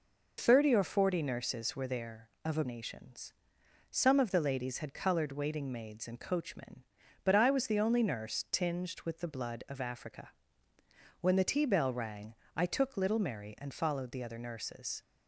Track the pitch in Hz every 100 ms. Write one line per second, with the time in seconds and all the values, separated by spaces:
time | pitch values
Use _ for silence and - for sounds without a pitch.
0 | _ _ _ - - 262 294 226 185 -
1 | 196 175 143 123 - 117 113 - 131 123
2 | 117 113 113 _ - 139 139 120 - -
3 | - - - _ _ _ _ _ _ -
4 | 262 277 233 180 147 131 127 - 147 -
5 | 190 170 147 139 147 151 139 120 110 107
6 | - 120 - 175 - - - - _ _
7 | - _ - 196 247 277 - 208 220 240
8 | 220 117 110 - - - 175 175 180 -
9 | - - 165 131 120 117 - 127 123 120
10 | 113 - - _ _ _ _ _ _ -
11 | - _ 185 185 185 285 294 185 135 123
12 | 110 104 107 - _ - 175 - 269 -
13 | 185 220 170 107 104 - 143 - 160 139
14 | 127 127 117 117 120 113 - - 123 -
15 | _ _